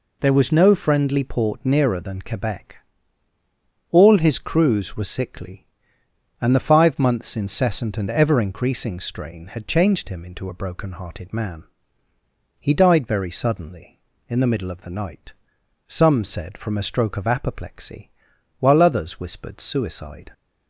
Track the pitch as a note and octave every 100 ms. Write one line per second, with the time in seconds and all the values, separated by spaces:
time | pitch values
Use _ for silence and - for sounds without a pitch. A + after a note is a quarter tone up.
0 | _ _ C#3 C3+ C3+ D#3+ G3 G3 - D3
1 | C#3 C#3 C#3 - A2 G#2+ C3 C#3+ C#3 F2+
2 | F2 F#2 - G#2 A2 F#2+ _ - _ _
3 | _ _ _ _ _ _ _ _ _ E3+
4 | G#3 G3+ D#3+ C3+ - D#3 D#3 G#2 F#2+ -
5 | G#2 - B2+ - F2+ F#2 _ _ _ _
6 | _ _ _ _ A#2+ B2+ - D#3 E3 -
7 | C3 A#2+ - A2+ G2 - B2 - A2+ G#2
8 | G2 B2 D3+ C#3 G2+ - B2+ B2+ A#2 F2
9 | - - D#2 E2 E2+ A2+ - D#3+ G3 G3
10 | - F2+ F2 F2+ F#2+ F2 F#2 F2 G2 F2
11 | F2 - F2+ A2+ G#2+ D#2+ - _ _ _
12 | _ _ _ _ _ _ - C#3+ F#3 E3
13 | A#2+ G#2 F#2 - A#2+ G#2+ E2 F2 - _
14 | _ _ _ A#2+ B2+ A2 F#2 F2 - F#2
15 | F#2+ D2+ - - _ _ _ _ _ -
16 | D#3+ C3+ G2+ F#2 D#2+ - - G#2 - -
17 | A2 - G2+ B2 - - E2+ - - -
18 | - _ _ _ _ _ B2+ D3+ E3+ A#2+
19 | D#2+ - F2 - - - - C#3 A2 -
20 | D2+ D2 - - _ _